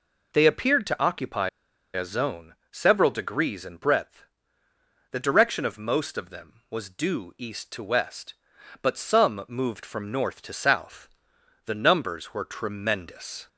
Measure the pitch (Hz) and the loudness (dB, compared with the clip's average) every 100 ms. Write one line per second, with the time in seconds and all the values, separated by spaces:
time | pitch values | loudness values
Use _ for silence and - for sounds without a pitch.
0 | _ _ _ 151 151 - 254 285 208 - | _ _ _ 6 6 4 2 2 0 0
1 | 147 190 127 107 95 _ _ _ _ 92 | 0 0 -6 -2 -4 _ _ _ _ -6
2 | 90 107 139 85 82 _ _ - 185 208 | -4 -2 -2 -4 -14 _ _ 2 4 6
3 | 156 110 101 110 156 98 90 85 143 131 | 4 2 -4 -2 -2 -4 -12 -4 2 2
4 | 78 _ _ _ _ _ _ _ _ _ | 0 _ _ _ _ _ _ _ _ _
5 | _ 127 135 160 226 - 127 107 110 143 | _ -4 2 4 4 2 -4 -4 -2 -2
6 | - 117 87 87 82 _ _ 113 98 92 | -2 -8 -8 -18 -18 _ _ -8 -8 -6
7 | 139 117 90 - 120 104 - - 98 120 | -4 -4 -8 -12 -10 -10 -12 -12 0 0
8 | - - - _ _ _ - - 131 - | 0 -10 -18 _ _ _ -20 -2 -2 -2
9 | - 226 185 101 95 120 127 104 - 113 | 2 4 4 2 -6 -2 -2 -4 -8 -6
10 | 104 131 107 - - - 143 110 - - | -4 -2 -2 -4 -14 -2 2 2 -2 -20
11 | - _ _ _ _ _ - 107 127 180 | -20 _ _ _ _ _ -6 2 4 4
12 | 98 85 - 107 - - 110 101 104 104 | 2 -6 -8 -6 -6 -6 -6 -4 -2 -2
13 | 85 - - - - | -4 -14 -14 -14 -16